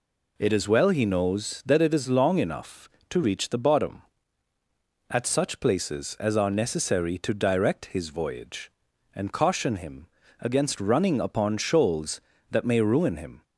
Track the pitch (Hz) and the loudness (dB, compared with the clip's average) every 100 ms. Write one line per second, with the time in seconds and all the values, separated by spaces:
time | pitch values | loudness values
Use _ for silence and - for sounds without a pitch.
0 | _ _ _ _ 107 104 92 110 190 165 | _ _ _ _ 0 2 4 4 4 2
1 | 107 92 92 98 110 - - 151 160 156 | 2 2 2 0 -4 -12 0 2 4 0
2 | 123 127 139 185 92 73 - - - _ | 0 2 2 2 -2 -6 -12 -20 -20 _
3 | _ 180 120 95 - 120 135 151 87 - | _ 0 0 0 -4 0 2 2 0 -8
4 | _ _ _ _ _ _ _ _ _ _ | _ _ _ _ _ _ _ _ _ _
5 | _ 127 - - 185 - 127 92 - 71 | _ -4 0 -2 -2 0 0 0 -2 -8
6 | 69 - 110 107 101 101 110 170 - 95 | -10 -4 -2 0 0 0 -2 -4 -2 0
7 | 85 92 - 104 101 92 113 - - 95 | 0 -4 -4 -2 0 2 0 -2 -6 -6
8 | 82 73 76 62 - - - _ _ _ | -6 -6 -6 -6 -12 -16 -16 _ _ _
9 | _ - 101 - 160 - 143 101 85 67 | _ -8 -8 0 0 2 -4 -4 -8 -14
10 | 85 _ _ _ 117 131 143 - 101 131 | -20 _ _ _ -2 0 -2 -2 2 2
11 | 196 131 90 - 104 107 - 165 113 80 | 2 0 -2 0 0 0 2 4 4 0
12 | 78 - _ _ _ 117 113 117 107 127 | -4 -10 _ _ _ -2 2 2 4 2
13 | 175 82 71 62 _ | 0 -4 -10 -16 _